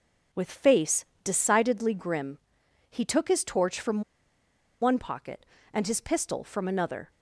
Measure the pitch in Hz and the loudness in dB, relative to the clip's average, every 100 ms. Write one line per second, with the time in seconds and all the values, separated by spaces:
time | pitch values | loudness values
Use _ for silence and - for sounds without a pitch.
0 | _ _ _ - 180 - 277 233 156 - | _ _ _ -6 -6 2 6 6 4 -2
1 | - _ - 175 - 214 226 214 226 196 | -4 _ -2 0 4 4 4 0 -2 -2
2 | 175 160 139 147 _ _ _ _ _ - | -4 -4 -4 -10 _ _ _ _ _ -6
3 | 233 294 320 370 - 196 180 - - 214 | 0 0 2 -2 0 0 0 -2 -4 -2
4 | - _ _ _ _ _ _ _ 247 254 | -4 _ _ _ _ _ _ _ 0 0
5 | - 127 - - _ _ _ - 190 226 | -2 -10 -10 -16 _ _ _ -4 -2 -4
6 | - 320 - 135 - 208 185 190 170 110 | -2 -4 -2 -6 -6 -4 -2 -2 -2 -6
7 | - _ | -12 _